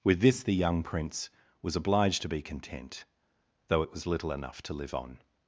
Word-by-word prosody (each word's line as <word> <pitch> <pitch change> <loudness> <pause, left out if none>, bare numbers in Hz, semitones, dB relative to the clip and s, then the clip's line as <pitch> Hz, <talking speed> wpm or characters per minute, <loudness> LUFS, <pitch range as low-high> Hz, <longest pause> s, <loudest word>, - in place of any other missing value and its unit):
With 95 -2 +6
this 130 +1 +7
the 110 -6 +1
young 85 -2 +3
Prince 80 -1 -4 0.3
was - - -3
obliged 100 -2 +4
to - - -3
be 80 -2 -2
content, 65 -2 -11 0.6
though 80 -1 +4
it 80 - -3
was 80 +2 -8
little 85 -1 -1
enough 65 -3 -8
to - - -6
live 70 -2 -8
on. 60 0 -6
80 Hz, 195 wpm, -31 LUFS, 70-95 Hz, 0.6 s, this